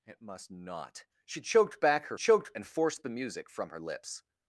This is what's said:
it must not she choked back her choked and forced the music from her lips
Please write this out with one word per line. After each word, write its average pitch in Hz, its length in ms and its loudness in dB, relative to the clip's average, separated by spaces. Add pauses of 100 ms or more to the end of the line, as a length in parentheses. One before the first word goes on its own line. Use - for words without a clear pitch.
it - 160 -20
must 101 300 -14
not 90 540 -12 (200)
she - 160 -10
choked - 400 4
back 147 260 4
her 104 120 -8
choked - 400 4
and 104 120 -8
forced 160 360 0
the 131 60 -6
music 117 400 -6
from 95 200 -6
her 80 100 -12
lips - 440 -10 (260)